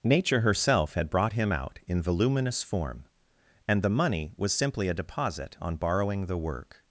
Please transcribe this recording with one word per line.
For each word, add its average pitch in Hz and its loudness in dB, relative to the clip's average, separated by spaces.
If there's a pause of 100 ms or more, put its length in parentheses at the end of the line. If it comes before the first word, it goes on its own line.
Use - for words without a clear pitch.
Nature 123 2
herself 107 2
had 80 -2
brought 104 2
him 107 0
out 69 -4
in 87 0
voluminous 123 0
form, 65 -4 (640)
and 101 2
the 101 4
money 104 2
was 98 -2
simply 135 0
a 87 0
deposit 85 -6
on 82 -2
borrowing 98 0
the 90 -2
work. 78 -6 (120)